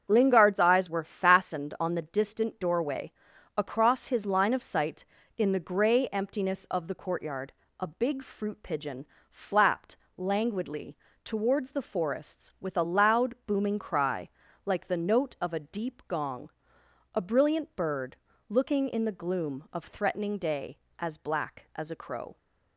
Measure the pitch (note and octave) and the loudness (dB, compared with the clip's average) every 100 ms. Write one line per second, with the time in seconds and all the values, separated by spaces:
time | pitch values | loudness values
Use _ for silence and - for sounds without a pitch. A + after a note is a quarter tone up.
0 | - A3 C4+ A#3+ G#3 G3+ F3 F#3 F3 E3 | 4 6 8 8 6 6 4 4 2 -6
1 | D#3 - F3+ F#3 - D3+ D3 - E3 E3+ | -6 2 6 6 6 -6 -6 -4 -2 -2
2 | D#3 G3+ G#3+ - A3+ - F3+ F3 D3+ C3 | -2 -2 -2 -2 -6 -2 0 0 0 -4
3 | D#3+ _ _ - _ - G3+ - A3+ C4 | -8 _ _ -20 _ -6 -4 2 4 2
4 | - A#3+ G3 F#3+ G3+ B3+ - F3 D3+ - | -2 -2 0 2 2 0 0 0 -2 -4
5 | - _ _ - G3+ F#3+ - F#3 G#3+ A#3+ | -16 _ _ -2 0 0 -2 0 4 2
6 | C4+ G3+ G3 G#3+ F#3+ F#3+ - F3+ E3 F#3 | 0 -4 -4 -4 -2 -4 -4 -6 -6 -10
7 | - F3+ D3+ C3+ C3+ _ _ - E3+ - | -6 -6 -6 -8 -10 _ _ -12 -12 -2
8 | B3+ C4+ B3+ - G#3+ - - D#3 D3 C3 | -2 -2 -10 -8 -8 -8 -8 -8 -6 -10
9 | C#3 _ _ - - G3+ G3 - - - | -12 _ _ -20 0 4 4 2 -10 -18
10 | _ - F#3 G3+ A#3 G3 E3+ D3 - - | _ -8 -2 0 0 -2 -6 -8 -10 -16
11 | _ _ - A3 A3 C#4+ C4 C#4+ - F#3 | _ _ -8 -2 0 0 -2 -8 -6 -4
12 | D#3 C3 - - - _ F#3 F3+ E3+ F#3 | -2 -4 -8 -10 -16 _ -4 -2 0 4
13 | G#3+ A#3 B3 - - G3+ G3+ G#3 - D3+ | 4 4 0 -4 -4 -2 0 -4 -2 0
14 | C3+ G#2 - _ _ _ - F#3 - F3 | 0 -2 -8 _ _ _ -4 -4 -2 -2
15 | E3+ A3+ C#4 - F3 D#3+ D3+ G#3 A#3+ _ | 2 2 0 -6 -6 -6 -8 -8 -8 _
16 | _ D#3+ C#3+ B2 - _ _ _ _ _ | _ -6 -4 -8 -14 _ _ _ _ _
17 | _ A3 F3+ A#3+ D4 D#4+ C#4+ - E3 C#3 | _ -6 2 2 4 2 -4 -4 -2 -2
18 | C3 - _ _ _ G#3 C4+ C#4 C4+ A3+ | -6 -12 _ _ _ 0 2 0 0 -2
19 | A3 F#3 E3+ F#3 D#3 C3+ D#3 - - - | -2 -4 -4 -2 -2 -6 -8 -10 -10 -4
20 | G3+ - G#3 G#3 E3 C#3+ - - _ - | -4 -2 -4 -2 -2 -4 -6 -14 _ -8
21 | E3+ D#3 D3+ D3+ B2 - _ - D#3 D#3+ | -8 -6 -4 -2 -4 -10 _ -10 -8 -10
22 | - A#2+ - - _ _ _ | -8 -8 -10 -16 _ _ _